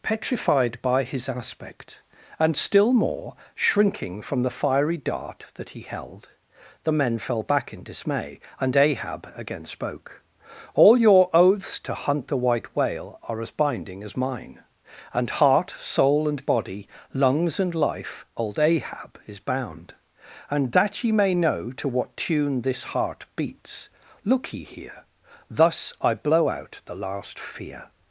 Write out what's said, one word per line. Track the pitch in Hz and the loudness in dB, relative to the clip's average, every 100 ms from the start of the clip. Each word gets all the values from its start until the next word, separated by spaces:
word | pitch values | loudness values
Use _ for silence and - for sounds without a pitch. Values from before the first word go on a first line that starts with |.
Petrified | - 220 - 247 - 139 123 - | -2 -4 -2 -2 2 2 2 -2
by | 127 131 | 0 0
his | 131 131 127 | 0 -4 -4
aspect, | 123 113 - - - - - _ _ - - | -6 -8 -14 -16 -16 -20 -20 _ _ -20 0
and | 160 156 | 0 0
still | - 196 220 | 4 4 6
more | 254 113 73 95 - - | 4 2 -2 -8 -16 -20
shrinking | - - 196 208 - 92 95 | -4 0 4 2 2 -6 -8
from | - 131 | -4 0
the | 123 | 0
fiery | - 143 135 151 170 | 0 0 2 2 -2
dart | - 71 71 - - | -4 -4 -6 -14 -18
that | - - | -12 -12
he | 120 | -12
held, | - 98 65 95 - _ _ _ - _ | -10 -10 -10 -14 -20 _ _ _ -20 _
the | - | -2
men | 151 131 117 | 2 2 0
fell | - 117 | -2 -4
back | 107 143 - | 2 0 0
in | 92 | -14
dismay, | 95 - 160 135 73 71 - - | -12 -8 -4 -4 -4 -12 -20 -4
and | 131 | 2
Ahab | 135 151 127 90 80 - | 4 4 2 -6 -8 -10
again | - 110 90 | -12 -10 -10
spoke: | 80 - 113 76 - - _ _ - - - | -10 -6 -6 -6 -14 -20 _ _ -20 -20 -4
"All | - 185 247 | 6 8 8
your | 220 190 180 | 8 8 6
oaths | 165 185 202 - - | 6 6 4 -4 -10
to | - | -6
hunt | - - 143 - | -4 -2 -2 -2
the | 131 | 0
White | 123 120 - | 2 0 -2
Whale | - 127 - 92 - - | -2 0 -2 -8 -12 -8
are | 113 | -6
as | 113 | -6
binding | - 147 113 95 95 | 0 0 0 -6 -10
as | 104 127 | -8 -4
mine; | 131 123 127 131 _ _ _ - - | -4 -4 -10 -18 _ _ _ -20 -4
and | - 123 | -4 -2
heart, | - 143 139 180 - | 4 6 6 2 -12
soul, | - - 139 147 151 | -4 2 4 4 0
and | 147 - | -2 0
body, | 123 104 98 - - - | 0 0 -10 -12 -20 -10
lungs | 135 135 143 170 147 | 2 2 4 0 0
and | 185 | -2
life, | 165 131 80 - - - | 0 0 -2 -10 -14 -14
old | - 110 104 | -4 -4 2
Ahab | 156 165 - - - - - | 2 2 -2 -12 -14 -16 -14
is | 101 | -10
bound. | - 131 107 78 90 - _ _ - - - | -4 -4 -4 -10 -16 -20 _ _ -20 -20 -4
And | 147 131 | 0 2
that | 180 202 - | 2 2 -2
ye | 233 | 0
may | 214 196 | 2 4
know | 180 165 92 101 | 2 2 0 -4
to | 127 143 | -4 -2
what | 123 - - | -2 -2 -6
tune | - 151 143 131 | -2 0 0 0
this | 127 123 - 131 | -2 -4 -4 -2
heart | 101 76 - | -2 -6 -12
beats; | - 143 - - - - _ - - | -6 -6 -8 -16 -16 -18 _ -20 -8
look | 196 254 - | 0 0 0
ye | 90 | -10
here; | 76 - 64 - _ _ _ - _ | -10 -14 -14 -16 _ _ _ -20 _
thus | 110 165 - - - | 4 4 4 -8 -2
I | 127 | 0
blow | 107 147 165 147 | 0 2 2 2
out | 76 76 - | -2 -10 -18
the | - | -12
last | 92 98 98 - - | -8 -6 -8 -10 -14
fear!" | - - 85 64 - _ _ | -14 -12 -12 -12 -18 _ _